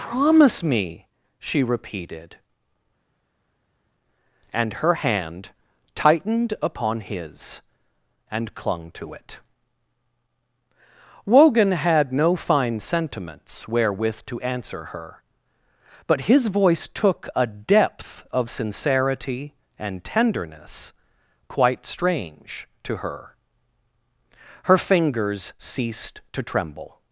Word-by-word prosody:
"Promise 285 - +5
me," 105 - -1 0.3
she 145 - -1
repeated, 95 -9 -5 2.2
and 115 -2 -1
her 175 +2 +4
hand 95 - -3 0.5
tightened 215 +9 +3
upon 115 -7 -2
his 90 -7 -9 0.7
and 110 +1 -5
clung 85 -2 -5
to - - -12
it. - - -15 1.9
Wogan 235 -4 +7
had 160 -6 +2
no 160 +7 +3
fine 125 -9 +1
sentiments 105 - -5
wherewith 110 -1 0
to 120 -2 -7
answer 125 -1 -6
her; - - -14 0.8
but 160 +3 0
his 265 -2 +6
voice 195 -5 +2
took 200 -4 0
a 125 -1 +2
depth 110 - +1
of 125 -3 -1
sincerity 130 +4 -2 0.2
and 95 -4 -7
tenderness 90 - -2 0.6
quite 125 0 +1
strange 140 - -4
to - - -5
her. - - -9 1.3
Her 185 0 +7
fingers 115 - 0
ceased 115 -4 -4
to - - -4
tremble. 75 -2 -6
125 Hz, 95 wpm, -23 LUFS, 105-175 Hz, 2.2 s, Wogan